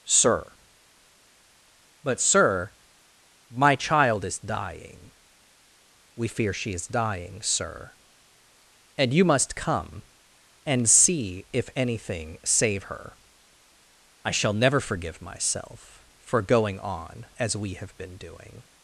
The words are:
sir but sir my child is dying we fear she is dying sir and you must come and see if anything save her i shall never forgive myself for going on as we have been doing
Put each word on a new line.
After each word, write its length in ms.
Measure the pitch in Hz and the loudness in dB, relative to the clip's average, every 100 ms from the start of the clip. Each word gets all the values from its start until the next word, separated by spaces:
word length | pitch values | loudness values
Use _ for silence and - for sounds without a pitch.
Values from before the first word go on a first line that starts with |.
sir 500 | - - 131 90 - - _ _ _ _ _ _ _ _ _ _ _ _ _ _ | 2 4 4 2 -2 -20 _ _ _ _ _ _ _ _ _ _ _ _ _ _
but 160 | 139 120 | -4 0
sir 520 | - 196 151 92 92 - _ _ _ _ _ _ _ | 4 6 6 4 -4 -12 _ _ _ _ _ _ _
my 260 | 117 143 135 | 2 4 4
child 480 | - 156 131 107 | 2 4 4 2
is 160 | 90 - | -2 -8
dying 720 | 101 104 95 82 - - 85 _ _ _ _ _ _ _ _ _ _ - | -6 -6 -8 -12 -16 -20 -20 _ _ _ _ _ _ _ _ _ _ -6
we 120 | 113 | -6
fear 260 | - 107 | -2 -2
she 180 | 92 113 | -2 -6
is 160 | 90 - | -8 -4
dying 540 | 120 113 92 90 101 | -2 -2 -4 -10 -8
sir 520 | - - 82 - - - _ _ _ _ _ _ _ _ _ - | -4 -4 -4 -10 -16 -20 _ _ _ _ _ _ _ _ _ 0
and 160 | 131 | 2
you 100 | 151 | 6
must 320 | 180 135 - - | 6 4 2 -4
come 480 | - 120 82 - - _ _ _ _ _ - | -2 -2 -4 -14 -18 _ _ _ _ _ -2
and 220 | 127 113 | 2 4
see 580 | - - 170 101 90 - | 6 6 2 -4 -8 -4
if 180 | 127 - - | -4 -2 -4
anything 600 | 123 113 - 87 80 82 | -2 -4 -6 -8 -10 -8
save 400 | - - 120 98 | -2 2 2 0
her 320 | - - - - _ _ _ _ _ _ _ _ _ _ | -6 -14 -14 -20 _ _ _ _ _ _ _ _ _ _
i 80 | 110 | -4
shall 220 | - 117 | 0 0
never 260 | 104 127 139 | 4 4 2
forgive 420 | - 98 85 - | 0 -6 -6 -10
myself 840 | 87 98 - - - - - - - _ | -16 -6 -4 -4 -8 -18 -20 -20 -20 _
for 200 | - 123 | -2 -2
going 360 | 101 120 107 95 | 4 2 2 -4
on 460 | 101 85 80 - 113 - | -10 -10 -12 -16 -18 -6
as 180 | 113 104 | -4 -2
we 180 | 104 | -6
have 240 | 92 - - | -8 -14 -12
been 200 | 92 92 | -14 -14
doing 460 | 85 - - 107 - _ | -16 -18 -20 -20 -20 _